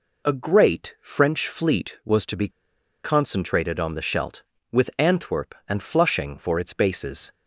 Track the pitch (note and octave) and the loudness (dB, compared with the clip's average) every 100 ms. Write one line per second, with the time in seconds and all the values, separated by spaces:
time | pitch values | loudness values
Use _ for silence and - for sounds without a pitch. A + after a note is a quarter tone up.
0 | _ _ D3 C#3 D#3 G3 D3+ E2+ - _ | _ _ -4 -2 4 6 6 2 -10 _
1 | - - C#3+ D#3 - - E3 G#2+ - - | -12 2 2 2 -6 -2 0 0 -2 -14
2 | - G#2+ - F2+ G#2 _ _ _ _ _ | 0 0 0 -4 -4 _ _ _ _ _
3 | - D3+ C#3+ G2 F2 F2+ E2 E2 D#2+ D#2 | 0 0 0 -2 0 0 0 -2 -4 -4
4 | - E2+ C#2+ - _ _ _ A#2+ B2 - | -4 -4 -4 -10 _ _ _ 0 0 0
5 | D#3+ F3+ - D#2+ C#2+ - - G2+ - - | 0 0 -2 -4 -4 -16 -6 -6 0 2
6 | C3+ - C#2+ D2 - E2+ F2 - G2+ F2+ | 2 0 -6 -8 -2 -2 -2 0 0 0
7 | - - - _ | -4 -4 -4 _